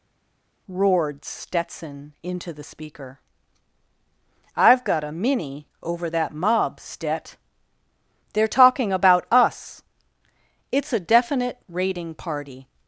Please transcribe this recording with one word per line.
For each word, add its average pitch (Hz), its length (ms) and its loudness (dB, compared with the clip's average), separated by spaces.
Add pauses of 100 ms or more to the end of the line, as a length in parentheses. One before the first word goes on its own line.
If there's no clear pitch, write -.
(680)
roared 180 560 2
Stetson 147 880 -8 (100)
into 180 280 -6
the 143 120 -12
speaker. 139 580 -14 (1400)
"I've 233 300 6
got 156 180 0
a 151 80 -8
mini 165 560 -4 (140)
over 170 280 -4
that 160 240 -2
mob, 165 460 0
Stet. - 560 -6 (960)
They're 214 160 0
talking 254 420 4
about 185 400 4
us. - 520 0 (880)
It's 269 220 0
a 208 60 0
definite 247 580 2 (100)
raiding 175 460 -4
party." 139 560 -8 (180)